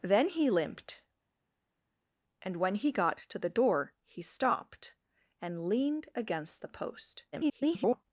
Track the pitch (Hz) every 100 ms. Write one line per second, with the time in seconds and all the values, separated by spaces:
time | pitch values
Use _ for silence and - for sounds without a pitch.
0 | 180 202 330 330 285 180 147 - - -
1 | _ _ _ _ _ _ _ _ _ _
2 | _ _ _ _ 190 170 185 208 294 262
3 | 170 - - 165 175 226 247 156 139 _
4 | _ - - - 262 175 - - - _
5 | _ _ _ _ 175 170 170 233 285 302
6 | - - 220 160 156 - - - - -
7 | - - _ - - - 294 262 208 247
8 | _